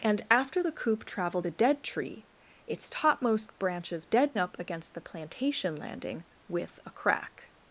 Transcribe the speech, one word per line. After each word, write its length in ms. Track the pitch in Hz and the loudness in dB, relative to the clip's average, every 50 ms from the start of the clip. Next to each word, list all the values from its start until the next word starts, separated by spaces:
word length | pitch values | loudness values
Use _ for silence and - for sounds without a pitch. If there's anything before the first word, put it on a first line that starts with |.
And 240 | - 220 208 202 202 - | 2 2 0 0 4 4
after 320 | 233 247 277 269 - 359 349 | 4 4 4 0 0 0 0
the 80 | 339 | 0
coop 340 | 285 - - 233 220 220 - | -4 -2 0 0 0 0 -2
traveled 420 | - - - 180 175 175 180 175 | -8 -4 -2 -2 0 0 0 -2
a 60 | 180 | -2
dead 320 | 160 - 220 262 294 285 - | 2 4 4 4 4 2 -2
tree, 440 | - - 165 - - - 214 - - - - - - - - - | -4 -4 -4 -4 -4 -8 -12 -16 -20 -20 -20 -20 -20 -20 -18 -6
its 220 | - 175 - - - | -6 -2 -2 -2 -4
topmost 680 | - - - 311 294 - 254 233 220 214 214 - - - | -2 2 4 4 4 4 2 2 2 2 0 -6 -6 -2
branches 460 | 196 185 180 175 175 - 175 160 - | -2 0 0 -2 -4 -4 -6 -6 -2
dead 320 | - - 233 285 285 - 208 | 4 4 4 4 4 2 0
up 200 | 180 185 - - | -2 -2 -2 -10
against 360 | 175 - 170 165 165 - - | -8 -6 -6 -6 -6 -6 -8
the 80 | 165 | -8
plantation 760 | - - - 170 156 160 - - 262 285 277 - - 175 156 | -12 -10 -10 -10 -10 -10 -6 -2 -2 0 0 0 -2 -2 -2
landing 480 | 147 - - - - - 90 - 165 170 - - - _ - | -2 -6 -8 -8 -6 -6 -6 -6 -8 -10 -14 -20 -20 _ -4
with 320 | 170 175 165 - - - - | -4 -4 -4 -4 -12 -16 -18
a 40 | - | -16
crack. 640 | - - - 202 - - - - - - - - - - - - | -16 0 2 2 2 2 -2 -10 -14 -18 -20 -20 -20 -20 -20 -20